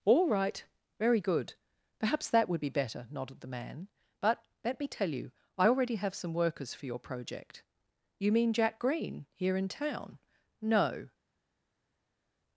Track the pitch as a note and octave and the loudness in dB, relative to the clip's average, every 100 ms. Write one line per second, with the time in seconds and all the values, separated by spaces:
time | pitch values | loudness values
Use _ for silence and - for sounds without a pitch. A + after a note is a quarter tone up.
0 | - C#4 F4 G3+ G3 - - _ _ _ | 6 6 6 2 0 -4 -16 _ _ _
1 | A3+ A#3 F#3 D#3+ A#2+ - _ _ _ _ | 2 2 2 0 -2 -12 _ _ _ _
2 | G#3+ C#4+ - A3+ A3 E3 D3 C#3+ B2+ C3 | 0 0 2 2 4 -2 0 -2 -2 -6
3 | A#2 C#3 C3 C3+ C3+ B2+ A#2+ B2+ G3 _ | -8 -8 -8 -10 -10 -8 -8 -12 -14 _
4 | _ _ G#3 - _ _ A#3 C4 C#4+ - | _ _ 0 0 _ _ -6 -4 -8 -2
5 | F3+ C3 B2 _ _ - F#3+ B3+ B3 A3 | -2 -2 -6 _ _ 2 4 4 0 -2
6 | G3 - E3+ E3 E3+ - C3+ - C3+ A#2+ | -4 -4 -4 0 0 0 -10 -8 -8 -8
7 | - B2+ B2 G#2+ - - _ _ _ _ | -6 -8 -6 -10 -12 -20 _ _ _ _
8 | _ _ G3+ A3 A#3 A3+ A3 - B3+ D#4+ | _ _ 2 4 4 2 0 0 -2 0
9 | D#3+ C#3 C#3+ _ F#3 F#3 F#3+ - D4 - | -4 -8 -12 _ 0 0 -2 -4 -6 -6
10 | - - _ _ _ _ A3 A3 C#3+ C#2 | -10 -16 _ _ _ _ 0 2 2 -2
11 | B2+ _ _ _ _ _ _ _ _ _ | -10 _ _ _ _ _ _ _ _ _
12 | _ _ _ _ _ | _ _ _ _ _